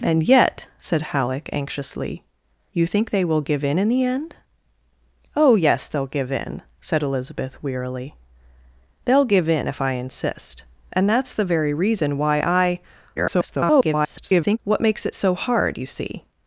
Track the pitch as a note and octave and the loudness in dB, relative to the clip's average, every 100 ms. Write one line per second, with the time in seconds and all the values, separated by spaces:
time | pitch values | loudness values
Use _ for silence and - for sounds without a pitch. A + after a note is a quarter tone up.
0 | E3+ D#3+ E3 B3+ - - - _ - D#3+ | 2 2 6 6 4 0 -20 _ -4 -2
1 | D#3+ C#3+ B2+ C3 D3 D3 C#3 - C3+ C#3 | -2 -2 -2 -4 -6 -6 -6 -8 -8 -6
2 | C3+ D#3 _ _ _ _ _ E3+ E3+ G3+ | -8 -8 _ _ _ _ _ -2 0 0
3 | A3 G3+ F3 D#3 C#3+ D3 C#3+ D#3+ G#3+ B3+ | 0 -2 0 0 0 -2 0 0 0 0
4 | B3+ C4 D#4+ - _ _ _ _ _ _ | 0 -2 -6 -14 _ _ _ _ _ _
5 | _ _ _ - D4+ A3 D#3 A#2+ - D3 | _ _ _ 4 4 6 4 2 -2 -4
6 | C3+ C#3+ B2+ C3+ - - - _ - D#3 | -2 -2 -2 -4 -6 -10 -14 _ -4 -2
7 | C#3+ C3+ B2+ C#3 C3 - C#3+ B2+ B2+ B2+ | 0 -4 -4 -6 -8 -6 -6 -6 -6 -8
8 | C3+ - _ _ - - - _ _ _ | -10 -16 _ _ -20 -20 -20 _ _ _
9 | - C4+ B3+ G3 D#3+ D#3 C#3 - C3+ B2+ | 2 4 6 4 4 0 0 -2 -2 -2
10 | B2+ - - - - - - - - F#3 | -6 -4 -6 -6 -14 -16 -18 -20 -4 0
11 | G3 A#3 C4 - F#3 E3 D3+ D3 G3+ A3 | 2 2 0 -4 0 0 0 0 0 0
12 | D3 C#3+ D3+ D3+ E3 F3+ F3+ F3+ - - | 0 0 0 0 2 2 0 -2 -10 -20
13 | _ - F3+ F#3 - C#3+ - D4+ E3 D3+ | _ -4 0 0 -2 -2 4 4 4 2
14 | D3+ - - F3+ D#3+ G#3+ - G#3 A3 G#3+ | -2 -4 0 2 2 -2 0 0 0 0
15 | F#3 - F#3+ F3+ - A#3 - - C3 - | -4 0 0 0 0 0 0 -2 -8 -8
16 | - - _ _ | -8 -8 _ _